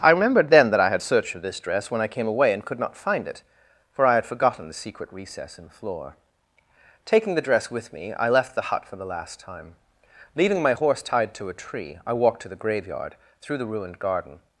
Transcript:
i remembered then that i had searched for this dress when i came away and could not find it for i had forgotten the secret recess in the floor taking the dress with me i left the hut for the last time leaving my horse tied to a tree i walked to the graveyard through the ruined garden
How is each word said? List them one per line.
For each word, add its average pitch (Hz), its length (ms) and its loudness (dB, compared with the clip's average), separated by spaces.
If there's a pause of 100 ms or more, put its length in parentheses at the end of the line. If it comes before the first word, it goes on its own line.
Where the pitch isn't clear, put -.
i 156 60 10
remembered 185 400 4
then 139 220 8
that 104 80 4
i 95 100 4
had 95 140 0
searched - 320 0
for 90 60 -12
this 92 200 -8
dress 92 320 -4
when 117 80 -2
i 110 80 -2
came 113 200 -4
away 113 260 2
and 101 100 -4
could 123 160 -10
not - 160 -6
find 180 320 -4
it - 160 -14 (480)
for 135 140 2
i 120 100 6
had 113 100 2
forgotten 120 420 -2
the 80 60 -14
secret - 380 -12
recess 92 460 -14
in 85 80 -18
the 82 100 -20
floor 82 420 -10 (880)
taking 220 300 2
the 160 80 2
dress 131 300 0
with 117 200 -8
me 90 200 -10
i 117 180 0
left 127 240 2
the - 160 -4
hut - 160 -4
for - 100 -16
the 95 100 -10
last 87 340 -10
time 85 320 -16 (640)
leaving 185 260 2
my 135 120 4
horse 139 280 0
tied 117 340 -2
to 101 140 -10
a 90 60 -10
tree 80 420 -12 (100)
i 113 60 -4
walked 117 300 2
to - 60 -16
the 92 80 -12
graveyard 92 580 -6 (260)
through 147 180 -8
the 123 80 -6
ruined 98 320 -8
garden 87 420 -4 (200)